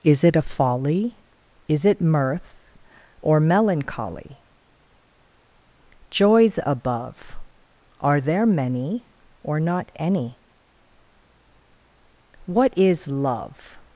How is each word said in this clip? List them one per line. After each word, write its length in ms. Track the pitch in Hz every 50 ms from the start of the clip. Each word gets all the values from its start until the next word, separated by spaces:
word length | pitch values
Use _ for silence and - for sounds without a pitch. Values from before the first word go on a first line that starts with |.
| -
Is 200 | 165 147 135 -
it 120 | 170 165
a 60 | 160
folly, 720 | 147 - - - 139 127 123 127 135 143 160 185 214 240 - - _ _ _ _ _ _ _ _ _
Is 180 | - 151 147 151
it 160 | 202 202 -
mirth, 540 | 170 160 156 147 135 131 143 175 - - - - _ _ _ - - _ _ - _ _ _ -
or 180 | - 156 156 156
melancholy? 1000 | 156 160 175 202 226 208 180 151 139 - - - 110 92 80 - - - 139 _ _ _ _ _ _ _ _ _ _ _ _ _ _ _ _ _ _ _ _ _ _ _ _ _ _ _ _ _ _ _ - _ - _
Joys 500 | - - 196 202 220 226 226 220 - - -
above, 680 | - 143 120 - 131 120 117 123 123 - - - - - - - - _ _ _ _ _ _ _ _ _ _
Are 200 | - 143 143 143
there 280 | 131 143 160 196 226
many, 580 | 233 196 151 131 123 127 123 127 151 208 240 - _ _ _ _ _ _ _ -
or 160 | 151 147 156
not 320 | 160 170 175 180 - - _
any? 400 | - 156 170 196 175 123 117 123 _ _ _ _ _ _ _ _ _ _ _ _ _ _ _ _ _ _ _ _ _ _ _ _ _ _ _ _ _ _ _ _ _ _ _ _ _ _ _ - - -
What 280 | - 180 226 262 262 -
is 320 | 180 190 190 180 156 -
Love? 760 | 143 139 139 139 135 120 107 - - - - - - - - - _ _